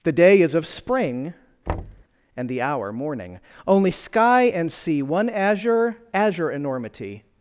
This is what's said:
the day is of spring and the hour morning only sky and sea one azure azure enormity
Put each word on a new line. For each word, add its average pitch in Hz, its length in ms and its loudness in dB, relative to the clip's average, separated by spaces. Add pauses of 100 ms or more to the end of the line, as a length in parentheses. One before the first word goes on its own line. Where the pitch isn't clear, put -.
the 165 80 0
day 180 300 8
is 156 140 4
of 160 120 0
spring 165 680 -4 (1040)
and 127 120 -6
the 123 140 -4
hour 123 300 -4
morning 113 460 -8 (300)
only 190 240 4
sky 240 520 2
and 170 280 0
sea 156 300 -2
one 180 280 -2
azure 226 680 0 (140)
azure 185 380 0
enormity 120 760 -8 (160)